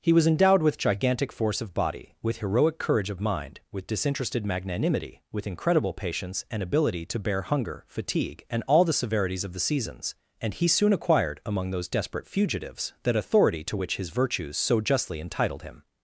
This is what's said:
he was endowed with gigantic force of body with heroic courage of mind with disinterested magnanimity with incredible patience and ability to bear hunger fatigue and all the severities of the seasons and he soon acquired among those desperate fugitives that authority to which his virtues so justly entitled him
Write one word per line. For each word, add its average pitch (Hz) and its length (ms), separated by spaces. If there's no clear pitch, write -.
he 165 100
was 165 120
endowed 170 380
with 156 160
gigantic 123 520
force 110 300
of 101 140
body 80 480
with 110 160
heroic 117 400
courage 104 320
of 92 100
mind 87 380
with 98 140
disinterested 123 580
magnanimity 95 800
with 107 140
incredible 104 480
patience 92 560
and 104 140
ability 95 420
to - 140
bear 95 240
hunger 104 420
fatigue 104 640
and 117 160
all 160 180
the 170 100
severities 98 500
of 92 100
the 95 60
seasons 104 560
and 107 140
he 175 120
soon 208 240
acquired 113 540
among 95 240
those 92 180
desperate - 380
fugitives 120 680
that 117 120
authority 107 480
to - 140
which 95 220
his 90 120
virtues 87 460
so 117 240
justly 107 400
entitled 82 440
him 69 200